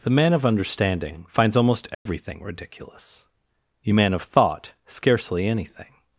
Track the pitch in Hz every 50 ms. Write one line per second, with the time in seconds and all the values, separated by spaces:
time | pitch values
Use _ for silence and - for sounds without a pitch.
0 | - 127 127 139 156 170 170 156 135 120 110 104 95 - - - 104 95 92 85
1 | 82 76 78 82 85 _ - - 113 110 110 123 120 123 117 - - - - _
2 | _ 101 85 - - - 80 - - - - - - _ - - - - - -
3 | - - - - _ _ _ _ _ _ _ _ _ _ _ _ _ 107 107 107
4 | 104 98 95 87 - - - 143 117 85 76 - - - _ _ _ - - -
5 | - 135 123 113 - - - 107 95 107 113 110 - - _ - - _ _ _
6 | _ _ _